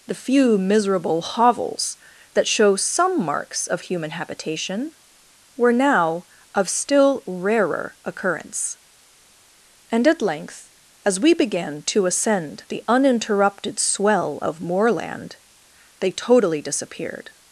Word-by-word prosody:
The -, -, -6 dB
few 255 Hz, -5 st, +3 dB
miserable 190 Hz, -4 st, +1 dB
hovels 240 Hz, +6 st, +1 dB, 0.4 s
that -, -, +2 dB
show 205 Hz, -4 st, +4 dB
some 350 Hz, -, +2 dB
marks -, -, -3 dB
of -, -, -4 dB
human 170 Hz, -5 st, -6 dB
habitation, 170 Hz, -, -6 dB, 0.6 s
were 240 Hz, -1 st, +4 dB
now 180 Hz, -, +2 dB, 0.3 s
of 200 Hz, -3 st, 0 dB
still 275 Hz, +1 st, +3 dB
rarer 190 Hz, +5 st, -2 dB
occurrence; -, -, -4 dB, 1.1 s
and 230 Hz, +3 st, +1 dB
at 320 Hz, +1 st, +4 dB
length, -, -, -6 dB, 0.3 s
as 200 Hz, -2 st, +1 dB
we 325 Hz, -, +6 dB
began 180 Hz, -, -3 dB
to 210 Hz, +1 st, +1 dB
ascend 180 Hz, -3 st, -1 dB
the -, -, -8 dB
uninterrupted 215 Hz, -5 st, +1 dB
swell 195 Hz, -8 st, +2 dB
of 160 Hz, -, -5 dB
moorland, 190 Hz, +8 st, -2 dB, 0.6 s
they 190 Hz, -1 st, -1 dB
totally 180 Hz, -7 st, +2 dB
disappeared. 140 Hz, 0 st, -7 dB
205 Hz, 115 wpm, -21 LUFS, 180-245 Hz, 1.1 s, we